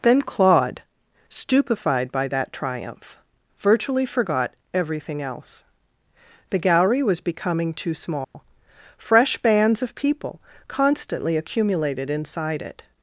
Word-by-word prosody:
Then 250 +4 +5
Claude, 190 -7 +3 0.5
stupefied 215 - 0
by 135 0 -1
that 135 -1 -3
triumph, 125 -2 -8 0.4
virtually 260 +5 +2
forgot 130 - -1 0.2
everything 155 -4 -3
else. 130 -3 -9 0.9
The 190 - +1
gallery 185 +9 +4
was 185 -8 +1
becoming 165 -1 -2
too 165 0 -4
small, 145 -4 -7 0.5
fresh 230 +4 +4
bands 220 +1 +4
of 250 - -5
people 290 +1 -3 0.3
constantly 275 - 0
accumulated 155 - -1
inside 155 +1 -3
it. - - -13
175 Hz, 110 wpm, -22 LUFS, 150-230 Hz, 0.9 s, Then